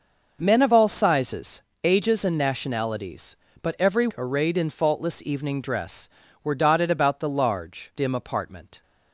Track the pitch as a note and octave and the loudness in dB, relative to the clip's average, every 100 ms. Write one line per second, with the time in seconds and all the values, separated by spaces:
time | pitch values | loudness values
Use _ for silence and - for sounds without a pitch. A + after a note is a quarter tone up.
0 | _ _ _ _ F3 A3+ C4 A3+ G#3+ - | _ _ _ _ 2 4 6 6 4 2
1 | F#3+ D3 B2+ F#2 - - _ _ E3+ G3 | 2 2 0 -8 -10 -18 _ _ 2 2
2 | G#3+ A3 F#3+ E3 C#3 C3 C#3 A2+ A2+ G#2+ | 2 0 0 0 0 -2 -4 -2 -2 -4
3 | F#2+ - - - _ _ E3 - F#3+ G3+ | -8 -12 -18 -20 _ _ -8 0 0 2
4 | A#3+ - B2+ C#3+ D#3 F3 D#3+ - D#3 D3+ | 0 -2 -2 0 0 0 -2 0 0 0
5 | E3 - - C#3+ D3 C#3 B2+ A#2 F2 - | -4 -6 -6 -4 -2 -4 -4 -4 -6 -12
6 | - _ _ _ D3+ C3+ D3+ D#3+ E3+ D#3 | -18 _ _ _ -6 0 2 2 2 2
7 | C#3 C#3 D3+ C#3 B2+ G2 E2+ - - - | 2 0 -4 0 0 0 -8 -18 -18 -4
8 | C3+ B2+ - A2+ F2 F2+ D#2+ - _ _ | -2 -2 -4 -6 -6 -14 -18 -20 _ _
9 | _ | _